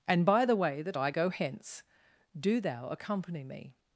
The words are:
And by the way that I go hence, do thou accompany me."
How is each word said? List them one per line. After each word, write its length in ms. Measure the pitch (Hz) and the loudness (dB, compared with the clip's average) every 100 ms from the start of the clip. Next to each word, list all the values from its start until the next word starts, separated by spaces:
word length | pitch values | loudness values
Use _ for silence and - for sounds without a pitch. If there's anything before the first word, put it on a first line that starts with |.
| - | 2
And 180 | 180 | 4
by 200 | 175 214 | 6 6
the 100 | 247 | 4
way 260 | 220 170 143 | 4 2 0
that 160 | 160 | -4
I 160 | 147 139 | -2 0
go 200 | 156 180 | 2 0
hence, 520 | - 151 135 - - _ _ _ _ _ 156 | 0 -4 -4 -14 -16 _ _ _ _ _ -4
do 220 | 185 240 | 0 0
thou 280 | 190 120 127 | 0 -4 -6
accompany 540 | 156 - 202 175 165 | -8 -4 -4 -4 -8
me." 340 | 131 143 139 _ _ | -8 -12 -14 _ _